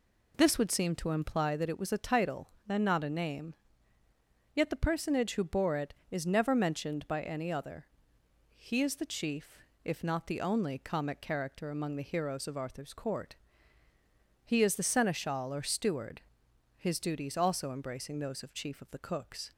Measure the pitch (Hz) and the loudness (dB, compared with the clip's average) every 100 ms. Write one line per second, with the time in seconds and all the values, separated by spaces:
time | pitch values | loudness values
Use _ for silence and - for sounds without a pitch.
0 | _ _ _ - 311 - 214 - 175 165 | _ _ _ 6 6 8 2 2 0 0
1 | 165 156 156 160 151 151 165 160 190 214 | 0 0 0 0 0 0 -2 -2 -2 -2
2 | - 247 165 131 - - - 202 208 170 | 2 4 4 -2 -12 -18 -4 0 4 2
3 | 147 160 170 143 160 - _ _ _ _ | 0 -2 -2 -4 -10 -14 _ _ _ _
4 | _ _ _ _ _ - 302 277 302 320 | _ _ _ _ _ 0 0 2 2 2
5 | - 269 226 - 175 196 190 147 143 - | 2 2 2 0 0 2 2 0 -2 -10
6 | _ 185 165 202 233 262 175 156 156 151 | _ -2 4 4 6 4 4 0 -4 -4
7 | - 156 - 156 170 156 139 - - _ | -2 -4 -2 -4 -2 -4 -4 -12 -16 _
8 | _ _ _ _ _ _ - 240 285 - | _ _ _ _ _ _ -2 0 0 -2
9 | 311 - 160 147 - - - _ - 160 | -6 -4 -4 -4 -10 -20 -20 _ -6 -4
10 | 165 165 - 170 175 226 165 131 - 165 | -2 -2 -2 -2 0 0 0 -4 -2 -2
11 | 143 139 - 147 135 - 151 147 147 143 | -2 -6 -4 -2 -2 -6 -6 -4 -4 -4
12 | 135 175 147 135 - 143 131 - 139 - | -2 -2 -2 -4 -6 -6 -6 -8 -14 -8
13 | 226 160 - - _ _ _ _ _ _ | -4 -4 -6 -18 _ _ _ _ _ _
14 | _ _ _ _ - 233 208 - 175 254 | _ _ _ _ 0 4 4 4 2 4
15 | 226 151 151 135 131 143 - - 220 143 | 2 0 -2 -4 -2 -4 -2 0 0 0
16 | 113 - _ _ _ _ _ _ 180 160 | -6 -14 _ _ _ _ _ _ -2 0
17 | 175 151 139 165 180 180 139 131 135 123 | -2 -4 -4 2 2 2 -4 -6 -6 -8
18 | - 147 143 135 - - - 139 - - | -6 -4 -4 -6 -10 -8 -8 -8 -12 -12
19 | - 160 - - - | -4 -4 -4 -12 -12